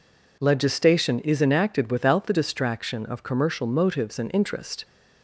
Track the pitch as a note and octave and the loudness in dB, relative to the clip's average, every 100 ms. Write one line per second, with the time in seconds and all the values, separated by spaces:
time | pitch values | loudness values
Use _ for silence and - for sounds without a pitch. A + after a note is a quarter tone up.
0 | _ _ _ _ C3+ C#3 C#3 - E3 E3 | _ _ _ _ 0 2 0 4 4 4
1 | - A#2+ D3+ D3 C#3 D3 G#3 - A2+ B2 | 2 -2 0 2 4 4 2 -2 -2 0
2 | C3+ E3 - F3+ C#3+ - B2+ A2+ - A#2 | 2 2 2 -2 -2 -4 -4 -4 -6 -8
3 | G#2+ A#2+ - B2+ D#3 - A#2 C3 F#3 D3+ | -6 -8 -4 -2 -2 -2 -2 0 0 0
4 | A2 - A#2 G3 G3+ - - - - _ | -4 -4 -2 0 0 -4 -8 -12 -14 _
5 | _ _ | _ _